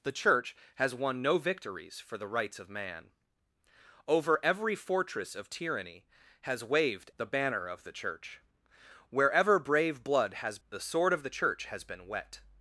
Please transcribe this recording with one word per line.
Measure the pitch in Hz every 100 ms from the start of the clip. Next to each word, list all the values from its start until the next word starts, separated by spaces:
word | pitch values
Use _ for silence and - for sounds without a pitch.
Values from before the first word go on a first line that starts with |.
The | 139
church | 135 202 127 - - -
has | - 131
won | 123 135 127
no | 135 170
victories | 165 185 107 90 87 -
for | - 107
the | 101
rights | 117 107 -
of | 101
man. | 101 98 82 - _ _ _ _ _ _ _ - - -
Over | 160 156 156
every | 156 190 220
fortress | 196 - 185 185 113 92
of | - 101
tyranny | - 170 123 90 87 _ _ - _
has | - 123
waved, | 113 151 147 95 - -
the | 113
banner | 139 139 110 90
of | 90
the | 90
church. | - 101 80 - - _ _ _ - - - _
Wherever | 127 139 165 196 196
brave | 135 147 165 139
blood | 135 139 104
has | - 110 101 _
the | 98
sword | - 165 180
of | 175
the | 135
church | - 175 - -
has | -
been | - 90 90
wet. | 101 - - - -